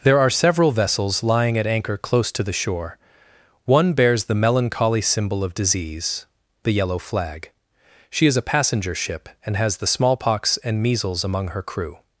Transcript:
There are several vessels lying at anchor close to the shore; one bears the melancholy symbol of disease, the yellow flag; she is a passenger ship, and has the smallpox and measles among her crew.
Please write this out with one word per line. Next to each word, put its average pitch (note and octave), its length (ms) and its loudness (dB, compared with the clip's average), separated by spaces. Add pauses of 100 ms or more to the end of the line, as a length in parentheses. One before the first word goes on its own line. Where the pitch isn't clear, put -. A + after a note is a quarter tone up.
There C3+ 160 6
are C3 120 4
several E3 400 4
vessels G2+ 500 0
lying A#2 380 2
at G#2+ 80 -2
anchor A2 280 -2
close - 360 0
to - 120 -4
the F#2+ 80 -2
shore; E2+ 460 -6 (680)
one D#3+ 280 4
bears A#2+ 300 4
the - 100 -2
melancholy A2+ 680 2
symbol G2+ 420 -2
of F#2 100 -4
disease, D#2+ 720 -4 (380)
the A#2 80 0
yellow F#2+ 260 0
flag; E2+ 540 -6 (580)
she - 160 2
is C#3 100 4
a B2 60 2
passenger G#2 540 -2
ship, - 340 -8 (160)
and G#2+ 100 -2
has G#2 220 0
the - 80 -8
smallpox B2 800 0
and A2 180 -2
measles G#2+ 420 -2
among F#2+ 260 -2
her F#2+ 120 -6
crew. D#2+ 380 -8 (200)